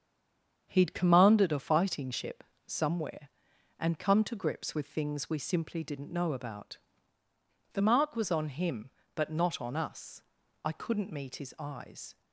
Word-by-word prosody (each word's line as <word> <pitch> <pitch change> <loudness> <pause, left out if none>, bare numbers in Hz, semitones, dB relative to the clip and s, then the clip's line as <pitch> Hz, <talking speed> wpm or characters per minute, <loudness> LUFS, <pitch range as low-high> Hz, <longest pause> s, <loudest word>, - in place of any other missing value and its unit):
He'd 185 -2 +4
commanded 185 +2 +7
a 150 - +1
fighting 155 -2 +1
ship, - - -5 0.2
somewhere, 155 -2 -3 0.5
and 165 -1 0
come 200 +2 +5
to 235 - -5
grips 200 - -3
with 150 -3 -3
things 150 +1 -4
we 155 - -1
simply 165 +2 -2
didn't 145 -1 -8
know 175 -3 0
about. 115 -5 -9 1.0
The 195 - 0
mark 240 +7 +4
was 220 -5 -1
on 155 -2 0
him, 135 -6 -4 0.3
but 155 -1 -1
not 170 0 0
on 120 0 -5
us. - - -6 0.4
I 155 - 0
couldn't 205 +1 -3
meet 135 -3 -7
his 135 -3 -9
eyes. 145 -2 -10
160 Hz, 150 wpm, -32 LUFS, 145-180 Hz, 1.0 s, commanded